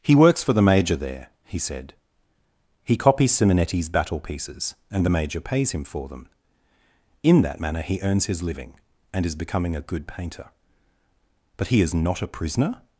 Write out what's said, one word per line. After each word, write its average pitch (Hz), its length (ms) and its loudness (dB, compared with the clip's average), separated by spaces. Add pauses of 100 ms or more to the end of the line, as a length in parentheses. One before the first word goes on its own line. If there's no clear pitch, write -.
"He 147 140 6
works 160 280 6
for 131 100 0
the 107 80 4
major 95 340 4
there," 65 340 -10 (160)
he - 140 -8
said; 69 340 -10 (880)
"he - 140 0
copies 135 340 4
Simonetti's 90 580 2
battle 82 300 -2
pieces, - 560 -10 (140)
and 98 160 0
the 90 40 2
major 80 320 0
pays 131 320 -4
him 76 120 -6
for 67 240 -10
them; 65 220 -16 (920)
in 165 200 6
that 71 180 -2
manner 80 240 -4
he 92 200 -4
earns 98 240 0
his 87 160 -4
living, 76 360 -8 (340)
and 95 120 -2
is 82 120 -2
becoming 85 380 -4
a 76 60 -4
good 76 260 -8
painter." - 440 -12 (1040)
"But - 120 -4
he 120 120 4
is 82 140 0
not 85 280 0
a 87 60 -6
prisoner?" 127 540 -4 (180)